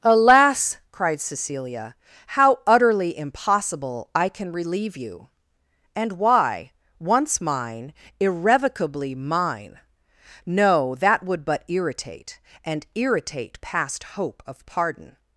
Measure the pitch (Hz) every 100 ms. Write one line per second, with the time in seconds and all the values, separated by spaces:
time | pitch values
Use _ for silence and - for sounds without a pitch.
0 | 226 226 226 262 285 262 - - _ -
1 | 175 151 - 143 - 139 127 120 110 _
2 | _ - - - 269 247 - 233 240 208
3 | 175 - 143 - - 202 - 156 135 120
4 | - 165 185 190 185 170 170 185 214 147
5 | 117 87 - _ _ _ _ _ _ -
6 | 226 180 220 247 135 95 - _ _ _
7 | 165 240 294 - 160 139 117 113 131 _
8 | - _ 196 175 196 254 269 - 156 143
9 | 139 131 139 165 175 113 104 - _ _
10 | _ _ _ - - 185 202 165 131 127
11 | 190 220 185 175 147 147 - 175 170 123
12 | 123 78 - - _ - - 156 - 214
13 | 262 202 - 143 113 - - 170 139 -
14 | - - 165 - - 135 - - 170 -
15 | 80 _ _